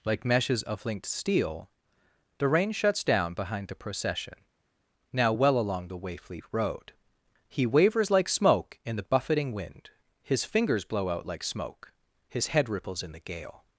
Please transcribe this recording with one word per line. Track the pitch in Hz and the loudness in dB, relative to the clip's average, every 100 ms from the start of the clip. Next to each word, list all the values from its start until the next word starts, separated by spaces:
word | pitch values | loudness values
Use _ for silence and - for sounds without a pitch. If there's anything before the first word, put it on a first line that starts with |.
Like | - 107 | -2 -2
meshes | 120 123 - 117 | 2 2 2 -2
of | - 107 | -2 -6
linked | 117 104 | -4 -6
steel | - - - 190 85 80 - _ _ _ _ _ _ _ | -8 -4 0 2 0 -4 -12 _ _ _ _ _ _ _
the | 139 | 2
rain | 156 208 | 2 2
shuts | 208 208 202 | 2 0 2
down | - 110 85 | 2 2 2
behind | 87 92 104 98 | -4 -6 -6 -6
the | |
procession, | - 107 98 101 90 - - _ _ _ _ _ _ _ | -10 -8 -4 -4 -4 -8 -16 _ _ _ _ _ _ _
now | 127 120 | 0 2
well | 110 139 131 | 4 4 4
along | 104 92 90 | 0 -2 -6
the | 90 | -8
Wayfleet | 92 85 - 85 - | -8 -8 -10 -12 -6
road. | 113 104 76 - _ _ _ _ _ _ | -2 -2 -4 -12 _ _ _ _ _ _
He | - | 0
wavers | 120 139 196 226 202 | 4 6 6 4 4
like | 190 185 | 2 2
smoke | - 196 104 - - | 2 4 4 0 -12
in | - | -6
the | 110 | -6
buffeting | - 135 - 151 143 | 0 0 2 -2 0
wind. | 104 87 - - _ _ _ | -6 -8 -12 -20 _ _ _
His | - 131 | -2 -2
fingers | - 220 226 110 | 0 0 2 0
blow | - 107 92 | 0 -2 0
out | 85 | -2
like | 90 85 | -4 -6
smoke, | - 110 69 - - _ _ _ _ | -6 -6 -8 -10 -20 _ _ _ _
his | 127 - | -6 0
head | 156 120 | 0 2
ripples | 98 - 90 | -4 -4 -8
in | 85 | -8
the | 80 | -10
gale. | - 85 76 - _ | -10 -10 -10 -16 _